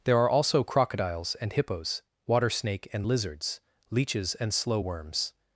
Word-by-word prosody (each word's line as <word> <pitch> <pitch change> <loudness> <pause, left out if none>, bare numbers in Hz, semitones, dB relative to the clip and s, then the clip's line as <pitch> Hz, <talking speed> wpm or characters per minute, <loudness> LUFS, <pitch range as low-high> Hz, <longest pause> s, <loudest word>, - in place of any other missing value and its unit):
There 125 -2 +5
are 120 +1 +6
also 145 +1 +5
crocodiles 90 -10 0
and 110 -4 -6
hippos, 95 - -1 0.2
water 120 +1 +4
snake 100 -4 -2
and 105 -2 -4
lizards, 100 - -1 0.3
leeches 110 -7 0
and 110 -4 -2
slow 110 +2 +2
worms. 85 -6 -3
110 Hz, 150 wpm, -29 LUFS, 90-120 Hz, 0.3 s, are